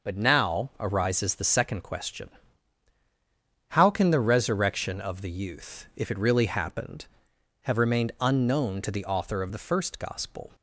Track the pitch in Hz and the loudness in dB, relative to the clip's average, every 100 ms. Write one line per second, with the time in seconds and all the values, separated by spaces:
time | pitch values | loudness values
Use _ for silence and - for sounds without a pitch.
0 | - 95 117 147 98 85 131 - 104 98 | -6 0 4 4 4 0 -4 -4 0 0
1 | 90 95 95 - - - 120 101 - 90 | 2 0 -2 -2 0 0 0 -4 -6 -10
2 | - - - - _ _ _ _ _ _ | -8 -12 -16 -18 _ _ _ _ _ _
3 | _ _ _ _ _ _ _ 160 190 202 | _ _ _ _ _ _ _ 4 4 6
4 | 185 156 113 123 117 101 101 - - 95 | 4 4 4 4 4 0 0 0 -6 -6
5 | 98 92 95 87 98 82 - - - - | -6 -6 -8 -6 -6 -8 -14 -16 -16 -6
6 | 107 104 110 120 110 - 82 - 87 - | -4 0 2 4 2 0 -4 -6 -10 -12
7 | - _ _ _ _ _ - 113 120 120 | -16 _ _ _ _ _ -2 2 2 2
8 | 117 - 127 135 123 143 120 95 101 101 | 0 0 0 2 2 2 -2 -4 -4 -6
9 | 95 95 - 101 92 104 - 180 - - | -4 -4 -2 -4 -4 -8 -2 -2 -2 -8
10 | - - - - - _ | -10 -8 -10 -12 -16 _